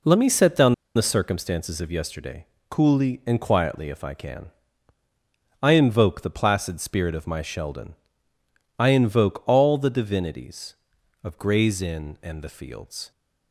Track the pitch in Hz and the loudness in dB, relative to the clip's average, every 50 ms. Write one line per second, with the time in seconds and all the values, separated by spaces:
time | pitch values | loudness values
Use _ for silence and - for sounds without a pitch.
0 | _ 156 170 220 254 262 - - 196 170 - - 139 123 123 _ _ _ _ 117 | _ 4 4 4 4 2 4 4 4 4 6 4 4 4 4 _ _ _ _ -2
1 | 107 - - 110 90 - 95 87 - - 90 82 - - 85 80 87 78 85 82 | -2 0 -2 -2 -2 -2 -6 -6 -4 -4 -4 -4 -4 -8 -8 -8 -8 -6 -6 -6
2 | 78 - - - 71 65 64 - - _ _ _ _ _ - - 156 147 143 135 | -6 -6 -12 -12 -14 -14 -14 -14 -18 _ _ _ _ _ 0 2 4 4 4 2
3 | 135 131 127 - _ 120 120 117 - - 110 92 85 76 - - 76 73 69 - | 0 -2 -4 -4 _ -2 -2 -2 2 2 2 2 2 0 -4 -8 -10 -10 -10 -10
4 | - 69 73 - - 73 64 - - 82 _ _ _ _ _ _ _ _ _ _ | -10 -12 -12 -10 -12 -12 -12 -12 -16 -18 _ _ _ _ _ _ _ _ _ _
5 | _ _ _ _ _ _ _ _ _ _ _ _ - 143 160 160 147 123 104 117 | _ _ _ _ _ _ _ _ _ _ _ _ 2 4 6 6 6 4 6 4
6 | 110 95 - - - 90 - - - 104 101 98 - - 87 78 - - - 101 | 4 4 2 -2 -10 -10 -6 -2 0 0 0 0 -4 -8 -10 -10 -10 -6 -4 -2
7 | 90 85 80 80 - 87 82 80 76 - - 92 80 73 71 64 53 - 82 _ | -2 -2 -4 -6 -8 -8 -8 -8 -8 -8 -8 -8 -8 -8 -10 -12 -14 -16 -20 _
8 | _ _ _ _ _ _ _ _ _ _ _ _ _ _ _ - 117 131 135 131 | _ _ _ _ _ _ _ _ _ _ _ _ _ _ _ 0 2 4 4 4
9 | 123 107 98 117 104 98 - - _ - 123 135 139 147 147 139 139 135 120 131 | 2 4 4 4 2 2 0 -4 _ 4 4 6 6 4 2 0 -2 -2 -2 -2
10 | 110 101 101 95 90 80 - 64 62 - - - - - _ _ _ _ _ _ | -4 -2 -4 -4 -4 -4 -8 -12 -16 -16 -18 -18 -18 -18 _ _ _ _ _ _
11 | _ _ _ _ - - - _ - 101 104 107 110 110 101 92 95 87 82 78 | _ _ _ _ -14 -14 -12 _ -2 0 2 4 2 2 0 -2 -4 -6 -6 -6
12 | 76 73 78 _ - 87 80 78 71 71 - - - 64 58 - - _ - - | -8 -10 -14 _ -14 -12 -12 -12 -12 -14 -16 -16 -16 -16 -14 -16 -16 _ -16 -16
13 | - - _ _ _ _ _ _ _ _ | -16 -16 _ _ _ _ _ _ _ _